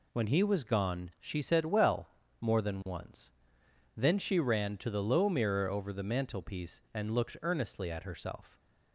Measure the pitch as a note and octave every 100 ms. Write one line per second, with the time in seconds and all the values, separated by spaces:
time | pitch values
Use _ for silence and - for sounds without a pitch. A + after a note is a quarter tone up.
0 | _ - G#2 D3+ G3+ F#3+ A#2 A2 F#2+ F2+
1 | F2+ _ - D3 C#3 E3 D#3 G#3 D3 F2+
2 | - _ _ _ A2 A2+ G#2 G2 F#2+ F2+
3 | - - - _ _ _ _ _ _ -
4 | C3 F#3+ - F3+ C3 G#2+ G2+ G2+ A#2+ G#2
5 | G2+ C#3+ G3+ D#3+ G#2+ G2 F#2+ G2+ G2 G2
6 | G2 B2 C3+ G2+ - F#2 E2+ - _ A2
7 | G#2 A#2 A#2 - E3 E3+ A#2 - F2+ E2
8 | F#2 E2+ - - - _ _ _ _